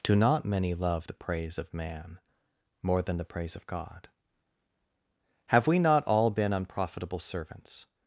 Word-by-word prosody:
Do 105 - +5
not 120 +9 +5
many 95 -3 0
love 85 -2 -2
the - - -9
praise 80 -1 -5
of - - -8
man 80 +1 -9 0.6
more 90 0 +2
than 90 -1 -3
the 85 - -5
praise 85 -1 -6
of - - -14
God? - - -10 1.4
Have 120 +4 +6
we 170 +3 +5
not 155 -3 +6
all 110 +1 +5
been 105 -1 0
unprofitable 95 -1 -4
servants - - -7
90 Hz, 155 wpm, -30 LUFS, 85-110 Hz, 1.4 s, Have